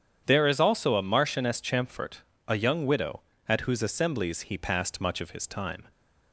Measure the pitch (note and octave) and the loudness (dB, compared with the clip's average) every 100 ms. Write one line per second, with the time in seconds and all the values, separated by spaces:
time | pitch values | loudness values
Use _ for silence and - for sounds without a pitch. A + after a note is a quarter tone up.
0 | _ _ - C#3+ D3 C#3 F3 A3+ C#3+ G#2+ | _ _ 4 4 6 4 4 4 2 2
1 | F#2+ A#2 D3 - B2 A#2+ - B2+ B2 - | 4 2 2 0 -2 -2 -2 -2 -2 -6
2 | D2 - _ _ - G#2+ A2+ E3 C3+ C#3 | -8 -10 _ _ -4 0 2 0 0 0
3 | D#2+ - _ _ - A2 - A#2+ A2 - | 0 -6 _ _ -2 0 0 -2 -2 -2
4 | E3+ B2+ F2 E2 - F#2+ - F2+ E2+ - | -2 0 -2 -4 -6 -6 -2 -2 -2 -2
5 | F#2 - E2 F#2 - - F#2 E2 - _ | -4 -2 -8 -10 -10 -6 -8 -8 -16 _
6 | _ _ _ | _ _ _